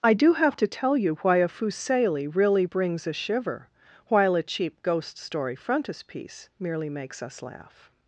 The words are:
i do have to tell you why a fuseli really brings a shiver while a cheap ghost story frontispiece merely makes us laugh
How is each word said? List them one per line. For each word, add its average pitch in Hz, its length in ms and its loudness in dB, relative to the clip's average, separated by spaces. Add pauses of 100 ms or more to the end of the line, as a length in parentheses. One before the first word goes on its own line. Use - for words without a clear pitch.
i 226 120 6
do 294 180 6
have 320 220 2
to - 100 2
tell 262 320 -2
you 170 240 0
why 180 160 4
a 175 100 4
fuseli 202 800 -2
really 190 380 2
brings 180 420 -2
a 160 80 -4
shiver 202 540 -6 (400)
while 196 300 4
a 165 60 0
cheap - 380 -6
ghost 170 380 -2
story 131 380 -6
frontispiece - 1000 -6
merely 160 320 -4
makes 143 320 -10
us - 220 -12
laugh - 480 -16 (160)